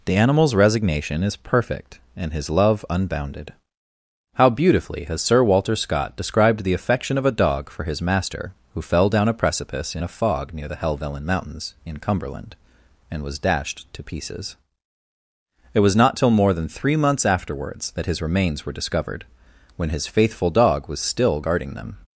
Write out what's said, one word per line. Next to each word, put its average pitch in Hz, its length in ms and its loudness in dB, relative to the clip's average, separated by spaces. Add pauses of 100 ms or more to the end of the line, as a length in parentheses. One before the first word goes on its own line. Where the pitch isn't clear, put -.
The 92 120 2
animal's 135 380 4
resignation 98 640 2
is 101 140 -2
perfect, - 640 -4 (160)
and 85 180 -6
his 76 160 -6
love 101 400 4
unbounded. 76 640 -4 (800)
How 131 140 6
beautifully 123 540 2
has 78 180 -4
Sir 123 220 4
Walter 101 320 4
Scott - 400 -4
described 110 480 2
the 92 100 0
affection 127 460 -2
of 131 60 -4
a 127 120 2
dog 71 320 0
for - 140 -10
his 78 180 -4
master, 92 540 -2 (180)
who 85 80 -6
fell 92 280 2
down 104 180 2
a 113 60 0
precipice - 600 -4
in 80 80 -6
a 85 120 -6
fog 73 400 -2
near 73 160 -10
the 76 80 -8
Helvellyn 73 480 -4
Mountains, 76 500 -6 (100)
in 78 120 -10
Cumberland, 71 580 -4 (560)
and 78 120 -6
was 71 160 -8
dashed - 540 -2
to - 100 -14
pieces. - 520 -12 (1160)
It 113 80 4
was 101 160 6
not 120 180 4
till 127 160 2
more 101 220 6
than 82 160 -2
three 147 280 -2
months 143 280 0
afterwards 80 720 -2
that 82 80 -4
his 85 160 -2
remains 82 440 0
were 71 80 -6
discovered, - 520 -6 (500)
when 82 140 -2
his - 180 -4
faithful 110 420 2
dog 80 380 2
was 73 140 -8
still 92 400 0
guarding 76 340 -2
them. 55 240 -12 (180)